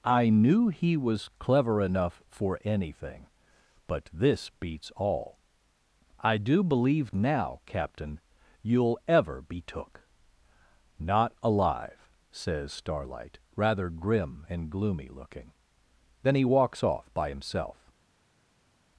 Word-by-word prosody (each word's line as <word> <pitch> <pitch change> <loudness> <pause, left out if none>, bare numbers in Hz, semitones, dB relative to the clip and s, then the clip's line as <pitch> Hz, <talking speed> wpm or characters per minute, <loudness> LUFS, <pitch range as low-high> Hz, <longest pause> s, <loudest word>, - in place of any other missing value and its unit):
'I 120 -1 +5
knew 140 - +6
he 170 -1 +1
was 115 -7 -2
clever 125 -5 +3
enough 90 -3 -1
for 95 -3 -4
anything; 100 -7 -5 0.6
but - - -6
this - - +1
beats 80 -3 -11
all. - - -3 0.8
I 110 0 +3
do 140 - +3
believe 135 - +2
now, 125 +10 0
Captain, 75 0 -7 0.4
you'll 120 +1 +2
ever 165 - +4
be 85 +6 -11
took.' - - -13 0.9
'Not 105 +8 +2
alive!' 105 -5 0 0.2
says 70 -1 -5
Starlight, 70 -4 -9 0.2
rather 105 -3 +1
grim 80 - -2
and 85 -3 -7
gloomy 95 -8 -3
looking; - - -17 0.7
then 135 +1 +4
he 135 - +4
walks 130 -1 +3
off - - 0
by 70 - -2
himself. 70 0 -7
105 Hz, 115 wpm, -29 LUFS, 85-125 Hz, 0.9 s, knew